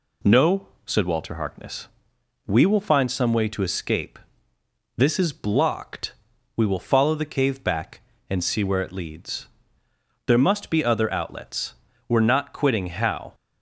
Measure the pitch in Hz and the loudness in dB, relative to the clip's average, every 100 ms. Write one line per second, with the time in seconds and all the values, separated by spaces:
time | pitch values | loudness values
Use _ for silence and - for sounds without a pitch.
0 | _ _ 101 120 160 196 - _ - - | _ _ 4 6 6 0 -4 _ -4 -2
1 | 87 82 - 80 78 - - - - _ | 0 -2 -4 -6 -6 -8 -14 -14 -16 _
2 | _ _ _ _ - 104 185 208 - 143 | _ _ _ _ 0 2 4 2 2 2
3 | 127 - 120 113 110 - 92 - - 104 | 2 0 0 0 -2 -2 -4 -4 -2 -4
4 | 78 - _ _ _ _ _ _ _ - | -4 -16 _ _ _ _ _ _ _ 0
5 | 143 - 170 - 104 110 156 90 - - | 0 2 -2 -2 -2 0 0 -4 -12 -12
6 | - _ _ _ _ - 107 92 - 135 | -14 _ _ _ _ -2 0 0 2 2
7 | 147 156 151 - 135 123 98 82 78 - | 2 -2 -4 -2 -2 0 -2 -2 -6 -18
8 | _ _ _ 95 - - 98 95 92 95 | _ _ _ -4 -2 -2 0 -2 -2 -6
9 | 82 78 - - - _ _ _ _ _ | -10 -12 -12 -14 -14 _ _ _ _ _
10 | _ _ - 120 151 208 - 160 120 110 | _ _ 2 4 4 0 -2 -2 0 0
11 | 110 90 85 - - - - - _ _ | 0 -2 -6 -10 -10 -10 -10 -14 _ _
12 | _ 117 110 135 - - 143 110 90 87 | _ 2 4 2 -2 -2 0 0 -4 -2
13 | 113 80 - _ _ _ | -2 -4 -12 _ _ _